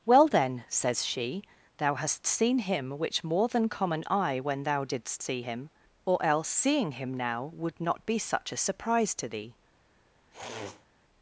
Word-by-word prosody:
'Well, 260 Hz, +7 st, +9 dB
then', 130 Hz, -, +2 dB
says 125 Hz, -2 st, +1 dB
she, 130 Hz, +11 st, -3 dB, 0.3 s
'thou 145 Hz, -1 st, +1 dB
hast 155 Hz, 0 st, -1 dB
seen 240 Hz, +3 st, +4 dB
him 145 Hz, -, -3 dB
which 160 Hz, +3 st, -1 dB
more 170 Hz, +8 st, +2 dB
than 230 Hz, -2 st, +1 dB
common 170 Hz, -6 st, -2 dB
eye 185 Hz, -10 st, +1 dB
when 140 Hz, +1 st, -3 dB
thou 145 Hz, -2 st, 0 dB
didst 135 Hz, -3 st, -5 dB
see 125 Hz, -2 st, -3 dB
him, 120 Hz, +5 st, -8 dB, 0.3 s
or 185 Hz, -1 st, +2 dB
else 155 Hz, 0 st, +2 dB
seeing 275 Hz, -, +3 dB
him 130 Hz, +1 st, -7 dB
now 120 Hz, +3 st, -3 dB
would 165 Hz, -1 st, -6 dB
not 170 Hz, 0 st, -2 dB
be 220 Hz, +1 st, 0 dB
such 215 Hz, -, -2 dB
a -, -, -8 dB
surprise 225 Hz, +2 st, +1 dB
to 125 Hz, -, -5 dB
thee.' 110 Hz, +1 st, -9 dB
155 Hz, 165 wpm, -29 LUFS, 130-200 Hz, 0.3 s, Well